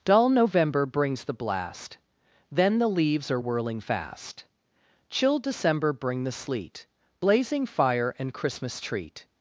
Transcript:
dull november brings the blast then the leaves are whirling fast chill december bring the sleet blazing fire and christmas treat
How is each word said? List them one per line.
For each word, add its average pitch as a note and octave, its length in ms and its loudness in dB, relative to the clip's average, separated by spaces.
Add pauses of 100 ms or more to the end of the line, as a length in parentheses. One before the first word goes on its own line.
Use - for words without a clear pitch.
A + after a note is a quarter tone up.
dull A3+ 260 6
november F3 560 4
brings C#3 400 -2
the C3+ 80 -6
blast F#2+ 640 -6 (540)
then G3 280 4
the A#3 80 2
leaves D#3 420 0
are B2+ 100 2
whirling A#2 420 -2
fast - 680 -6 (640)
chill C#4 300 2
december D#3 540 0
bring B2+ 300 -4
the C3 80 -2
sleet A2+ 560 -8 (320)
blazing B3 460 2
fire B2 540 0
and C3 140 -4
christmas - 480 -6
treat - 460 -8 (140)